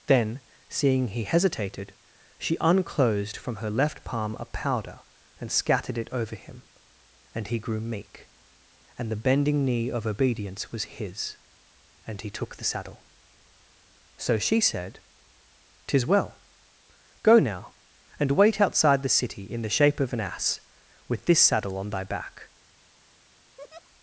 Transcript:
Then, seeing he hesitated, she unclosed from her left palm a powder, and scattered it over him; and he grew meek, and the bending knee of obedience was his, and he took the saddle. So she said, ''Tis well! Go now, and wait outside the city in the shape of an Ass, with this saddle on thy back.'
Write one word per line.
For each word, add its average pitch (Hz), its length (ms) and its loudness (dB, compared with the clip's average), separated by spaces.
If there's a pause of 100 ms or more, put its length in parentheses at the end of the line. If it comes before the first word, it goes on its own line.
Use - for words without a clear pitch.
Then, 120 340 4 (280)
seeing 131 400 2
he 110 140 -4
hesitated, 104 680 0 (440)
she - 220 -2
unclosed 131 800 2
from 113 220 -6
her 107 120 -4
left 127 340 0
palm 110 360 -4
a 120 60 -8
powder, - 560 -4 (400)
and 117 100 -6
scattered - 460 0
it 117 160 -6
over 117 240 -4
him; - 260 -18 (720)
and 110 140 -4
he 117 100 -2
grew 110 220 -4
meek, - 480 -10 (680)
and 113 140 -4
the 110 100 -2
bending 143 440 2
knee 120 260 0
of 113 160 -4
obedience 107 640 -2
was - 240 -8
his, - 420 -8 (720)
and 107 140 -8
he 104 80 -8
took - 260 -8
the - 80 -12
saddle. 92 400 -6 (1120)
So - 220 0
she 220 240 0
said, 101 400 -4 (840)
''Tis 131 180 2
well! 156 320 0 (840)
Go 226 160 10
now, 104 340 -2 (460)
and 139 120 2
wait 202 300 6
outside 139 420 4
the 139 140 0
city - 260 -4
in 117 200 -6
the 107 120 -2
shape 147 240 4
of 131 140 0
an 117 60 -2
Ass, - 420 -4 (460)
with 117 180 -4
this 165 140 6
saddle 101 380 0
on 101 120 -4
thy 98 160 -4
back.' - 440 -8 (1500)